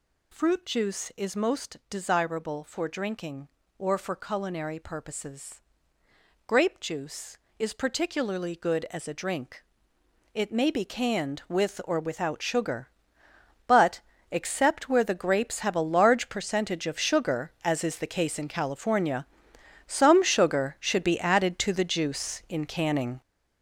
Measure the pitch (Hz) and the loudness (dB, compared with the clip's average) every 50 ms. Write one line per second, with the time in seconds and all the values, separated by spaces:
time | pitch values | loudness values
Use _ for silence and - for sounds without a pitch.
0 | _ _ _ _ _ _ - - 311 330 359 359 _ - - 240 214 202 190 - | _ _ _ _ _ _ -6 0 2 2 2 0 _ -4 -2 -2 -2 -2 -4 -6
1 | - - - - 196 190 - 208 214 226 277 277 - - - - _ _ - 196 | -10 -12 -8 -8 -6 -6 -4 -2 0 0 -2 -2 -6 -14 -16 -20 _ _ -10 -6
2 | 180 - 185 175 170 165 165 165 160 156 147 147 151 - - - 165 160 - 190 | -2 0 2 2 2 0 -4 -6 -6 -6 -8 -8 -8 -12 -6 -6 -4 -4 -4 -4
3 | 196 208 220 - - 156 139 135 143 _ _ _ _ _ _ _ 190 190 196 190 | -6 -6 -6 -8 -10 -10 -10 -12 -14 _ _ _ _ _ _ _ -2 -2 -2 -2
4 | - - 185 - - - 214 196 196 190 175 165 156 156 156 160 _ - 175 151 | -2 -8 -8 -8 -6 -6 -4 -4 -4 -4 -6 -6 -6 -6 -8 -10 _ -10 -10 -10
5 | - - 147 - - 147 139 139 - - - - _ _ _ _ _ _ _ _ | -10 -10 -14 -12 -12 -12 -14 -14 -18 -18 -20 -20 _ _ _ _ _ _ _ _
6 | _ _ _ _ _ _ _ _ _ - 220 254 330 381 - _ - - 165 143 | _ _ _ _ _ _ _ _ _ 2 4 4 4 4 0 _ -8 -6 -6 -6
7 | 139 156 - - - - - _ _ _ _ _ 226 214 - - - 254 - - | -6 -10 -14 -14 -16 -16 -18 _ _ _ _ _ -4 -4 -4 -4 -4 -4 -2 -2
8 | 330 - - 302 262 208 190 185 180 175 170 - - 175 165 160 - - - 165 | -4 -2 -2 -4 -2 -2 -2 -4 -4 -6 -8 -4 -2 0 0 0 -2 -6 -10 -10
9 | - 156 151 - - 190 185 147 123 _ - - _ _ _ _ _ _ _ _ | -8 -8 -10 -6 -4 -4 -4 -4 -6 _ -16 -20 _ _ _ _ _ _ _ _
10 | _ _ _ _ _ _ _ 214 208 208 220 226 262 311 311 262 185 - - 220 | _ _ _ _ _ _ _ -4 -2 0 0 2 2 2 2 0 -4 -4 -4 -2
11 | 247 240 226 185 151 139 143 147 - _ 175 185 202 196 - - - - 175 160 | -2 0 0 0 -2 -2 -6 -8 -8 _ 0 0 0 0 -2 -10 -6 -2 -2 -2
12 | 156 160 156 - 185 160 151 - - - - 247 214 165 127 113 127 _ _ _ | -2 -4 -4 -2 -2 -2 -2 -4 -6 -2 -2 0 0 0 -6 -6 -8 _ _ _
13 | _ _ _ _ _ - _ _ _ _ _ _ _ - 247 240 175 180 - - | _ _ _ _ _ -20 _ _ _ _ _ _ _ 6 8 8 8 6 2 -6
14 | _ _ _ _ _ _ - 170 - - - - 269 294 311 - - - 262 247 | _ _ _ _ _ _ -6 -4 -4 -4 0 4 2 2 2 0 -4 2 2 2
15 | 226 214 190 180 - 180 190 202 240 - - - - 214 180 170 160 160 165 175 | 2 2 -2 -2 2 2 2 2 2 -2 -6 -4 -4 0 0 0 0 2 4 6
16 | 196 226 254 240 - _ - 202 - - - 214 220 - 190 165 - 165 151 - | 8 8 6 4 0 _ -8 -8 -6 -2 -2 -2 0 -2 -4 -4 -4 -6 -4 -2
17 | - - 302 311 240 - 131 117 139 - _ _ - 175 165 156 - 160 - - | 0 2 2 2 2 2 0 0 -2 -6 _ _ 0 0 0 2 0 -4 -2 -4
18 | - - - 190 170 147 - - 151 147 - 175 151 135 139 - - 226 220 208 | -8 -6 -2 -2 -2 -2 -2 -6 -8 -6 -4 -4 -4 -4 -4 -4 -2 0 2 2
19 | 180 151 135 123 135 _ _ _ _ _ - - - - - - _ - - - | 2 0 -2 -4 -6 _ _ _ _ _ -20 -20 -20 -20 -20 -20 _ -10 2 6
20 | 269 285 339 381 370 - - - 185 156 151 143 135 139 - _ - - - 190 | 8 10 10 8 6 4 4 4 4 4 4 0 0 -2 -6 _ -4 0 0 2
21 | 170 180 170 - - 175 185 202 185 180 180 - - 208 185 180 180 170 - 170 | 2 2 2 2 2 4 4 4 4 2 0 0 -2 0 0 0 0 0 0 0
22 | 160 143 139 - - - - - - _ 180 156 151 - - 180 160 156 151 143 | 0 -2 -2 -4 -8 -8 -10 -12 -10 _ -4 -4 -4 -4 -4 -2 0 0 0 0
23 | 127 123 123 131 _ _ _ _ _ _ _ _ | -2 -2 -6 -10 _ _ _ _ _ _ _ _